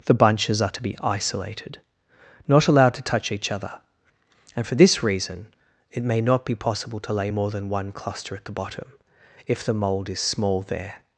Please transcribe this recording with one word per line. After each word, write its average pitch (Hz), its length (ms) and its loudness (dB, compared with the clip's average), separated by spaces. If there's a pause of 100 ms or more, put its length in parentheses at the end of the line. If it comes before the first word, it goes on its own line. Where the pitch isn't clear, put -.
The - 80 6
bunches 110 480 4
are 98 100 0
to - 100 -12
be 104 200 -4
isolated, 101 760 -6 (680)
not 143 200 6
allowed 135 280 6
to - 60 -12
touch - 300 -4
each 104 200 -4
other, 95 300 -8 (720)
and 120 100 -4
for - 100 -4
this 170 280 6
reason 95 440 -4 (440)
it 123 120 -6
may 113 180 2
not 127 240 2
be 120 100 -2
possible 110 460 -4
to - 120 -6
lay 101 180 -2
more 104 220 0
than 101 180 -6
one 98 220 -4
cluster - 440 -10
at 95 100 -16
the - 60 -12
bottom, - 420 -10 (540)
if - 180 -2
the 120 80 0
mould 98 360 -2
is 92 120 -6
small 98 400 0
there. 95 420 -8 (140)